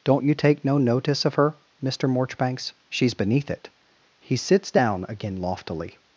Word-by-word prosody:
Don't 140 -1 +3
you 150 - +5
take 145 -1 +2
no 140 +1 +3
notice 135 +3 +2
of 145 -3 +1
her, 150 +1 +3 0.2
Mister 135 +2 -1
Morchbanks. 130 0 -2 0.2
She's 125 -3 +1
beneath 115 +7 0
it. - - -7 0.5
(He 130 - -3
sits 190 +10 +2
down 100 -6 +2
again 105 -3 -7
loftily.) 90 0 -7
130 Hz, 165 wpm, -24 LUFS, 120-145 Hz, 0.5 s, you